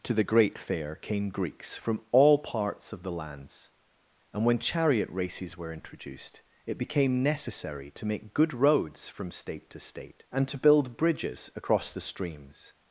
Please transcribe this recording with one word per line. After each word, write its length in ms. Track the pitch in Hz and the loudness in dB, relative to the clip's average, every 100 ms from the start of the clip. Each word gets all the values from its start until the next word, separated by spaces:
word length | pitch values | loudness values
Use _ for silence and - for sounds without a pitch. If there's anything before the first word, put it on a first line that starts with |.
To 100 | - | 0
the 100 | 107 | 0
great 340 | 98 113 107 - | 4 6 4 0
fair 380 | - 85 76 | -4 -4 -4
came 340 | 78 - 104 101 | -8 -4 -4 -2
Greeks 480 | 95 87 - - - | -2 -4 -4 -4 -2
from 300 | - 110 - | -2 -4 4
all 260 | 127 147 147 | 6 8 6
parts 540 | 147 117 101 - - | 2 -4 -4 -4 -8
of 120 | 92 | -6
the 80 | 92 | -6
lands, 580 | 87 78 71 69 - - _ _ _ _ _ _ | -6 -8 -10 -10 -10 -10 _ _ _ _ _ _
and 140 | 104 117 | 0 2
when 120 | 120 | 2
chariot 520 | - 165 160 117 - | 0 2 2 2 0
races 480 | 90 90 - 90 87 | -2 -4 -4 -8 -8
were 160 | 82 | -10
introduced 680 | 80 - 76 69 67 - - _ _ - | -10 -12 -12 -12 -12 -14 -16 _ _ -8
it 80 | - | -4
became 460 | - 147 139 127 | 0 2 2 2
necessary 680 | 139 151 - - 80 73 69 | 2 2 0 0 -2 -6 -10
to 160 | - 107 | -6 -4
make 260 | 107 110 | -4 -2
good 220 | - 156 | 2 2
roads 560 | 131 139 147 80 71 - | 4 4 4 0 -6 -8
from 240 | - 92 | -6 -6
state 380 | - - 82 _ | -6 -6 -10 _
to 100 | - | -6
state, 460 | - - 69 - - | -6 -6 -12 -18 -6
and 160 | 131 135 | -2 0
to 80 | 135 | 4
build 400 | 151 151 127 117 | 6 6 4 0
bridges 520 | 165 151 73 64 - - | 0 0 -4 -4 -8 -8
across 360 | - 107 - | 0 2 2
the 100 | - | -2
streams. 720 | - - 90 76 69 - - _ _ | -2 -2 -6 -6 -12 -12 -12 _ _